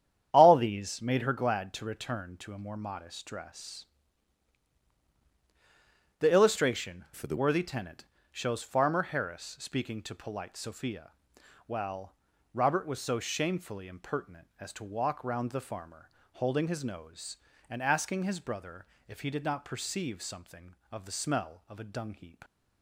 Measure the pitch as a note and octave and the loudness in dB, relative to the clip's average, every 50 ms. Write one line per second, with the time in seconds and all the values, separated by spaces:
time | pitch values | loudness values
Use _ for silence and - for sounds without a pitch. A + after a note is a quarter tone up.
0 | _ _ _ _ _ _ - C#3 D#3 F3 E3+ C3 A#2 A2 G2+ G2+ G2+ F#2 - - | _ _ _ _ _ _ 10 12 12 12 12 10 6 0 0 -2 -6 -6 -8 -6
1 | A2+ A#2+ B2+ B2+ A2+ C3 B2+ A#2 B2 A#2+ A2 G2 F#2+ F#2+ - - G#2+ A2 A2 - | -2 0 0 2 2 0 0 2 2 2 2 0 -2 -6 -10 -8 -8 -8 -8 -8
2 | - - B2 G#2+ F2+ F2+ F2+ F2 - G#2+ G2+ G2 G2+ G2+ G#2+ G#2+ G#2+ G2+ F#2+ F2+ | -6 -4 -4 -4 -4 -10 -12 -14 -12 -12 -10 -8 -8 -8 -8 -6 -6 -6 -8 -8
3 | E2 E2+ - - - - - F#2+ E2 E2 - - - - - - - _ _ _ | -12 -12 -14 -14 -12 -10 -10 -10 -10 -10 -16 -16 -16 -14 -14 -16 -18 _ _ _
4 | _ _ _ _ _ _ _ _ _ _ _ _ _ _ _ _ _ _ _ _ | _ _ _ _ _ _ _ _ _ _ _ _ _ _ _ _ _ _ _ _
5 | _ _ _ _ _ _ _ _ _ _ _ _ _ _ _ _ _ _ _ _ | _ _ _ _ _ _ _ _ _ _ _ _ _ _ _ _ _ _ _ _
6 | _ _ _ _ D3+ D#3 E3 F#3+ G#3+ G#3+ - - D#3 C3 A#2 - - F#2+ F2 F2+ | _ _ _ _ 6 8 10 10 8 8 6 4 2 2 2 0 -6 -8 -10 -14
7 | - - - - - - D2+ A2+ C3+ D3 D3 E3+ F3+ - - A#2 F#2+ E2 D#2+ - | -18 -18 -12 -10 -4 -4 0 2 4 4 4 4 0 -2 -6 -6 -6 -8 -12 -18
8 | - _ _ _ _ _ _ - - B2 A#2 G#2+ - - - C3 C#3 D3 D#3+ F3 | -20 _ _ _ _ _ _ -4 -2 -2 -2 -2 -6 0 4 4 4 6 4 0
9 | F3+ - D#3 C#3+ G#2+ F2 F2 - - - - - - - - C3 B2 - A2+ A2 | -2 0 -2 -2 -2 -4 -6 -12 -14 -16 -14 -14 -12 -2 -2 -2 -2 -2 -6 -8
10 | G#2 - A#2 - - A#2 G#2 G2+ F2+ F2+ - - - A#2 G2+ - - B2+ G#2 E2+ | -8 -10 -12 -10 -8 -8 -6 -6 -8 -8 -10 -10 -10 -10 -8 -6 -6 -6 -6 -6
11 | D#2 - _ _ _ _ _ - - - - - _ - A#2 A2+ G2+ G2 F#2+ F#2+ | -12 -18 _ _ _ _ _ -20 -20 -20 -20 -20 _ -6 -4 -4 -2 -4 -6 -8
12 | F#2+ F#2+ _ _ _ _ _ _ _ _ - A#2 B2 C#3+ D3+ F#3+ - D#3 C3+ - | -10 -14 _ _ _ _ _ _ _ _ 0 4 4 4 4 2 -2 -4 -8 -6
13 | - - B2 A#2 - - - - D3+ E3+ F#3 F3+ - - G#2+ G2 F#2 F#2 F#2 F2+ | -2 -2 -2 -2 -2 -4 -2 0 0 0 0 -4 -6 -8 -10 -10 -10 -12 -14 -14
14 | - - - C#3 - - F2 E2 - _ _ - G2+ - - - A2+ G2 G2+ A2 | -6 -4 -4 -4 -4 -8 -18 -20 -20 _ _ -16 -14 -14 -12 -12 -12 -8 -4 -2
15 | B2 D3 D3 - - B2+ A#2+ A#2+ A#2+ A#2+ A#2+ C3 - - A2+ F#2 E2 E2 E2 D#2+ | -2 -2 -2 -4 -6 -4 -2 -2 -2 -2 -4 -6 -6 -6 -10 -10 -10 -14 -18 -20
16 | - _ _ _ _ _ _ - B2+ B2+ C3 D3 D#3+ E3 F3 D#3 C#3 A#2 G2 E2+ | -20 _ _ _ _ _ _ -2 0 0 2 0 0 0 -2 -4 -4 -6 -6 -8
17 | D#2+ D#2+ D#2+ - - - - _ _ _ _ _ - - A#2 B2 C3 C3+ D3+ D#3 | -12 -16 -16 -14 -14 -14 -14 _ _ _ _ _ -12 -10 -8 -2 2 2 2 2
18 | - - F#3+ F#3+ F#3 G3 G3 E3+ - - A2 G2 F2+ F2 E2 F2+ - _ _ _ | 2 -2 -2 -2 -2 -2 -4 -4 -4 -6 -6 -6 -6 -12 -16 -16 -18 _ _ _
19 | _ - G#2 - - C#3+ C3+ D3 C#3+ D#3 C#3+ C#3 - - C3 - - - - G3 | _ -16 -12 -6 -6 -4 -4 -2 -2 -2 -4 -4 -6 -10 -8 -8 -6 -4 -4 -4
20 | F#3 C3+ G#2 F2+ - - G#2+ F2+ F2 - - E2+ F2 F#2 F#2 _ _ _ - A2 | -4 -4 -6 -6 -10 -10 -10 -12 -14 -18 -20 -18 -18 -20 -20 _ _ _ -12 -12
21 | F#2+ G2 - - - D3+ D3 A#2+ F2 D#2+ E2 - _ _ G#2+ G2+ A2 G#2+ G2+ B2 | -10 -8 -8 -4 0 0 0 0 0 -4 -14 -20 _ _ -14 -14 -12 -8 -6 -6
22 | A2+ G#2+ G2 - - E2+ - _ - - _ _ _ _ _ _ | -6 -6 -10 -12 -16 -20 -20 _ -20 -20 _ _ _ _ _ _